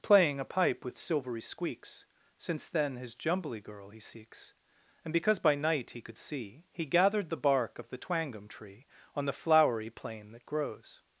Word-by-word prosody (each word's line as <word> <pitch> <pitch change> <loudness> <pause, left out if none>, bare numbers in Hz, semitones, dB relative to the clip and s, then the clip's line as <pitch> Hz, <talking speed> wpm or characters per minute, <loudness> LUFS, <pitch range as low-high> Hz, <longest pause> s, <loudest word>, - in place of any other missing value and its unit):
Playing 175 -9 +7
a 135 - -3
pipe 185 -4 +1
with 125 - -7
silvery 130 -8 -1
squeaks, - - -5 0.3
Since 160 -3 -2
then 145 -5 0
his 125 -2 -6
Jumbly 160 - -1
Girl 100 -1 -13
he 110 +2 -16
seeks; 110 +1 -8 0.5
And 160 - -5
because 190 +5 +4
by 145 - +5
night 150 -3 0
he 120 - -10
could 115 0 -13
see, 135 - -4
He 165 - -4
gathered 190 +4 +4
the 165 - -2
bark 135 -3 +2
of - - -10
the 125 - -7
Twangum 140 - -3
Tree 105 +3 -14 0.3
On 145 -1 -1
the 140 - 0
flowery 150 -9 +4
plain 110 -2 -10
that 115 +1 -18
grows. 150 -1 -5
140 Hz, 180 wpm, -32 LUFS, 115-160 Hz, 0.5 s, Playing